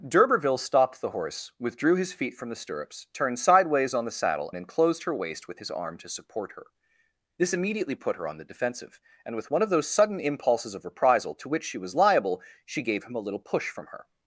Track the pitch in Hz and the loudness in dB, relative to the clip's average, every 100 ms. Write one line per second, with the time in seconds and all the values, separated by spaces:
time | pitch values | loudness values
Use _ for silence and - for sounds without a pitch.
0 | 135 156 254 254 143 131 - 139 131 - | 2 4 6 4 2 0 2 4 4 0
1 | 107 98 80 - - _ 120 117 156 185 | -6 -4 -6 -8 -14 _ -6 0 2 2
2 | 185 - 127 - 120 113 - 76 76 - | 0 -4 -6 -6 -10 -10 -8 -8 -8 -14
3 | - - 135 123 - 185 170 143 131 123 | -18 -4 -2 0 6 6 6 2 2 0
4 | 117 - 90 76 73 90 90 - 165 160 | -4 -2 -2 0 -4 -8 -6 2 2 2
5 | - 131 85 78 - - 104 - 85 82 | -4 -4 -4 -6 -12 -14 -8 -6 -6 -10
6 | 90 - - 110 98 - - _ _ _ | -12 -14 -8 -8 -8 -12 -20 _ _ _
7 | _ _ _ _ 180 185 190 214 156 127 | _ _ _ _ 0 0 -2 -2 -4 -4
8 | - 98 80 78 78 - 123 123 - - | -4 -2 -6 -8 -14 -4 -4 -4 -16 -20
9 | _ _ - 113 - 151 214 170 - - | _ _ -8 -8 -2 0 2 2 2 2
10 | 214 196 143 147 - 117 113 98 87 - | 2 2 -4 0 2 0 -2 -8 -10 2
11 | 127 117 90 80 131 160 - 117 92 139 | 4 4 0 -10 -4 -4 -4 -8 -4 2
12 | 202 170 98 90 - - - - 113 101 | 4 4 2 -4 -6 -20 -8 -4 -2 -2
13 | - 120 101 101 - 180 - - 78 - | -4 -8 -6 -6 -4 -4 -4 -12 -16 -18
14 | - _ | -20 _